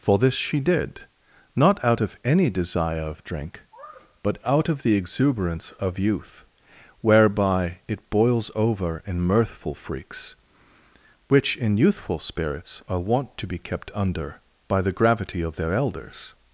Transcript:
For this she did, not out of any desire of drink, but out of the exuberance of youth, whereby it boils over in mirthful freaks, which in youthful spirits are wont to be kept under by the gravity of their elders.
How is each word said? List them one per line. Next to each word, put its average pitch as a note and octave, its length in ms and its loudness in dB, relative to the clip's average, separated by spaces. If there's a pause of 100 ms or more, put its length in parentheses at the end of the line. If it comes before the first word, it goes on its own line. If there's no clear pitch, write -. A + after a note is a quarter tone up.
For G2+ 160 4
this B2+ 160 4
she - 260 -4
did, D3 440 -2 (520)
not F3 280 4
out A#2 180 2
of G#2 240 -2
any D#3 240 2
desire E2+ 540 -2
of D#2 200 -8
drink, D#2 380 -8 (640)
but - 200 -2
out C#3+ 240 0
of D3+ 160 -4
the A2 140 4
exuberance G2 760 -2
of F#2+ 280 -4
youth, G2 460 -2 (560)
whereby G2+ 840 4
it - 240 -6
boils A#2 460 2
over F#2+ 500 0
in F2 140 -2
mirthful F#2 560 0
freaks, - 600 -10 (920)
which - 300 2
in G#2+ 180 0
youthful A#2 420 0
spirits D#2 680 -6
are F#2 140 -2
wont A#2 340 -2
to - 100 -8
be F#2 120 -8
kept - 360 -8
under E2 460 -4 (300)
by G2 100 2
the F#2 140 0
gravity A2 480 0
of E2 160 -4
their E2 160 -2
elders. G#2+ 600 -6 (200)